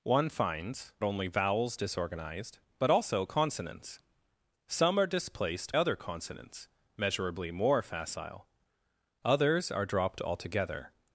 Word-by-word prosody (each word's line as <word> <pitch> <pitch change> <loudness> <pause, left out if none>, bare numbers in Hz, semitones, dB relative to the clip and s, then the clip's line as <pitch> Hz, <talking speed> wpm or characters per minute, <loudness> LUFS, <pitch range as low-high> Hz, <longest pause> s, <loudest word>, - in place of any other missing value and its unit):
One 140 +6 +4
finds, 95 - -3
only 100 -2 0
vowels 105 +6 +1
disorganized, 85 0 -5 0.2
but - - +3
also 95 - +4
consonants. 150 +9 -2 0.7
Some 175 +4 +4
are 200 - +7
displaced 180 -2 -3
other - - +4
consonants, - - -10 0.3
measurably 95 -4 -1
more 85 - +3
facile; - - -7 0.8
others 145 +6 +4
are 100 - 0
dropped 95 -2 0
altogether. - - -3
100 Hz, 110 wpm, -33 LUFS, 95-145 Hz, 0.8 s, are